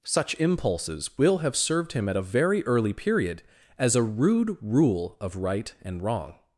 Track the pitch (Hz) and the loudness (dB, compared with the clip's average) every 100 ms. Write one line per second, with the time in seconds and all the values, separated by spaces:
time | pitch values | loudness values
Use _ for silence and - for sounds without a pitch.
0 | - - 147 - 160 180 113 85 - 78 | 0 -2 -2 0 0 2 0 -2 -6 -8
1 | - - 156 190 156 - - 160 165 123 | -8 2 2 4 0 -2 0 -2 -2 -2
2 | 101 95 92 120 175 202 - 120 110 101 | 0 -2 0 0 2 0 2 2 2 -2
3 | 208 220 92 82 - _ _ - 127 120 | -2 0 -2 -6 -14 _ _ -2 2 2
4 | 113 107 160 226 220 190 107 120 151 90 | 2 2 2 2 0 -4 0 4 4 2
5 | 85 - 95 92 92 98 - - 95 90 | -4 -8 -8 -4 -2 -2 -4 -12 -10 -6
6 | 98 113 71 - _ | -4 -4 -6 -16 _